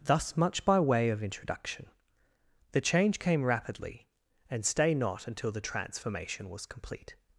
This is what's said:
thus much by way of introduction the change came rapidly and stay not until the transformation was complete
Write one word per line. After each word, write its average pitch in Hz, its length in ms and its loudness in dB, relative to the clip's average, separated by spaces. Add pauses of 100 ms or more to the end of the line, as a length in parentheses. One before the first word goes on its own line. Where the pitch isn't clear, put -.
thus - 320 2
much 170 300 0
by 196 140 6
way 120 300 4
of 107 120 -2
introduction - 680 -8 (840)
the 135 100 2
change 190 380 4
came 165 240 2
rapidly - 640 -4 (420)
and 113 160 -4
stay 160 300 4
not 107 340 0
until 113 240 -4
the 107 80 -6
transformation 98 880 -6
was 90 180 -10
complete - 500 -12 (220)